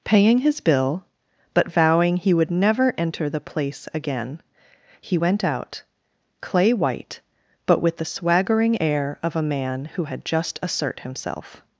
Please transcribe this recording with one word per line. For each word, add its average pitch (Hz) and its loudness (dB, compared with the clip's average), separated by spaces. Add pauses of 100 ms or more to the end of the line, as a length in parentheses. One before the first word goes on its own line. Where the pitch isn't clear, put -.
Paying 208 4
his 294 0
bill, 143 0 (480)
but 165 0
vowing 170 4
he 180 2
would 165 2
never 214 2
enter 160 -4
the 147 -4
place - -6
again, 131 -6 (580)
he - -2
went 175 0
out, 135 -4 (580)
clay 190 2
white, 151 -4 (460)
but 170 4
with 170 0
the 165 -4
swaggering 208 0
air 147 0
of 165 -4
a 160 0
man 139 -4
who 175 -4
had 135 -8
just - -4
assert - -4
himself. - -10 (180)